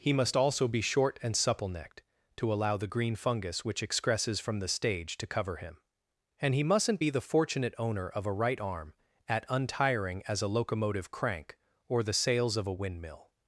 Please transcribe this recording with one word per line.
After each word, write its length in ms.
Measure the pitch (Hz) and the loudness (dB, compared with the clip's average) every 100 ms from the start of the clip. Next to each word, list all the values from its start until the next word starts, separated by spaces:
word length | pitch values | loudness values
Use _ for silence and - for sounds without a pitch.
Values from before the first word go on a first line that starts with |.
He 120 | 147 | 2
must 220 | 139 123 | 4 4
also 320 | 135 139 - 127 | 4 4 4 2
be 140 | 117 | 2
short 380 | 101 - 131 - | 2 4 2 0
and 160 | 120 107 | -2 2
supple 300 | - 113 98 | 2 0 -2
necked, 340 | 87 73 - _ _ _ - | -6 -10 -18 _ _ _ -4
to 140 | 117 | 0
allow 240 | 104 107 | 2 2
the 120 | 104 101 | 0 -2
green 280 | 120 117 | 0 0
fungus 480 | 110 131 117 92 - | 0 0 0 -2 -4
which 200 | 113 - | -4 -4
excresces 560 | 107 - - 110 - 104 | -2 0 2 2 0 -2
from 180 | - 107 | -2 -2
the 80 | 92 | -2
stage 480 | - 120 92 82 - | 0 0 0 -4 -8
to 100 | - | -4
cover 300 | 113 98 85 | -2 -2 -6
him; 200 | 85 80 _ _ _ _ _ _ | -10 -14 _ _ _ _ _ _
and 160 | 143 | 0
he 80 | 131 | 2
mustn't 380 | 147 208 - 208 | 4 4 4 2
be 120 | 151 | 2
the 100 | 143 | 0
fortunate 540 | - 156 160 139 120 - | 2 2 2 0 -2 -2
owner 300 | 117 104 92 | -2 -2 -2
of 160 | 104 | -2
a 60 | 101 | -2
right 300 | 98 120 131 | 0 0 0
arm 340 | 101 87 76 - _ _ - | -4 -6 -10 -18 _ _ -2
at 180 | 113 - | -2 0
untiring 760 | 131 131 - 139 120 92 92 - | -2 -2 0 2 2 -2 -4 -4
as 120 | 104 | -2
a 60 | 104 | 2
locomotive 640 | 113 117 113 107 98 90 | 0 0 0 0 -2 -6
crank 480 | - 127 87 - - _ _ _ | -4 -4 -4 -10 -20 _ _ _
or 160 | 123 | 0
the 80 | 110 | 2
sails 440 | 123 - 120 120 107 | 0 2 2 2 0
of 120 | 98 | -2
a 40 | |
windmill. 600 | 92 98 87 82 69 - _ | -4 -4 -6 -10 -12 -18 _